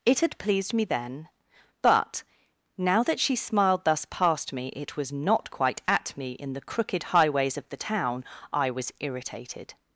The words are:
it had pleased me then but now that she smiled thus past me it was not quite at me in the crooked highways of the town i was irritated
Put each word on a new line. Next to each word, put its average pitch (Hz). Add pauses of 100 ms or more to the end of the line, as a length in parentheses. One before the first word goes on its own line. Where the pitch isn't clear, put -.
it 262
had 330
pleased 196
me 226
then 127 (520)
but - (540)
now 185
that 320
she -
smiled 196
thus 156
past 170
me 127
it -
was 135
not 143
quite -
at -
me 131
in 139
the 135
crooked -
highways 139
of -
the 139
town 131 (260)
i 135
was 123
irritated 123 (200)